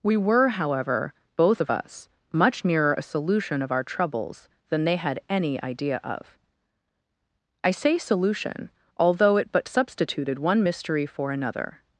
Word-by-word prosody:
We 215 +1 +3
were, 230 +6 +5
however, 145 - -2 0.2
both 180 +8 +4
of - - 0
us - - -5 0.2
much 255 -4 +3
nearer 155 -5 +3
a - - -4
solution 155 -2 -1
of 135 -1 -5
our 130 0 +1
troubles 140 -9 -4 0.2
than 155 -1 0
they 170 +2 +3
had 145 -6 -4
any 160 -9 -1
idea 130 +1 -3
of. - - -9 1.3
I 185 - +4
say 295 - +2
solution, 210 - -2 0.3
although 205 +4 +5
it 210 - -1
but - - +1
substituted 150 - -1
one 190 +7 +3
mystery 160 -5 -1
for 140 -1 -5
another. 135 -5 -5
170 Hz, 150 wpm, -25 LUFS, 140-205 Hz, 1.3 s, were